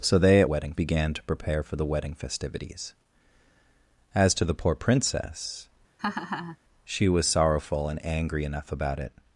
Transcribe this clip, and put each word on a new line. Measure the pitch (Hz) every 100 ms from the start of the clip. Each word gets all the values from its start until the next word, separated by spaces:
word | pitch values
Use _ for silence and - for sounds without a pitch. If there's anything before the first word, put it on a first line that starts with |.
So | - 95
they | 95 98
at |
wedding | 80 76 73
began | 76 78 80 78
to | 76
prepare | - 78 - 76
for | - 76
the | 76
wedding | 76 71
festivities. | 76 71 - 67 - - - - _ _ _ _ _ _ _ _ _ _ _ _
As | 101 95 -
to |
the | 82
poor | 80 87
princess, | 78 - 131 - - - 80 - - - _ _ _ 208 202 175 - 170 160 _ _
she | - - 98
was | 87 80
sorrowful | 85 80 76 - 73 73
and | 76
angry | 82 80 80 78
enough | 73 71 -
about | 71 71 69
it. | 67 - _